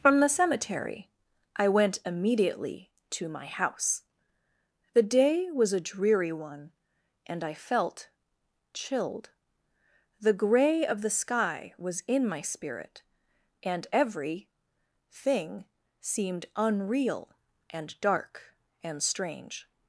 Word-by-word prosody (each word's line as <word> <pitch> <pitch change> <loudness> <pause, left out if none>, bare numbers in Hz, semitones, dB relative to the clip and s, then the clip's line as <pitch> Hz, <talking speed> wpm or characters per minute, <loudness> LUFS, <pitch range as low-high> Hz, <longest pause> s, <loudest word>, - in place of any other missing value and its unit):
From 280 0 +8
the 285 0 +7
cemetery 360 +5 0 0.4
I 205 -1 +3
went 205 -1 +4
immediately 195 +3 0 0.2
to - - -4
my - - -10
house. - - 0 0.9
The 235 - +9
day 285 - +4
was 225 -8 +3
a 190 - +1
dreary 195 -1 +2
one, 150 -1 -11 0.5
and 170 -1 -7
I 155 -1 -5
felt, 235 +9 -2 0.7
chilled. - - -4 0.9
The 220 0 +4
gray 255 +10 +4
of 215 -5 -2
the 220 - -1
sky 225 +2 0
was 180 0 -5
in 260 +1 +2
my 210 - -3
spirit, - - -7 0.6
and 180 -3 -4
every 170 - 0 0.6
thing 275 0 -2 0.3
seemed 185 -6 -3
unreal 220 +4 0 0.4
and 160 -2 -10
dark 195 -4 -1 0.3
and 155 -3 -6
strange. - - -3
210 Hz, 110 wpm, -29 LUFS, 175-245 Hz, 0.9 s, The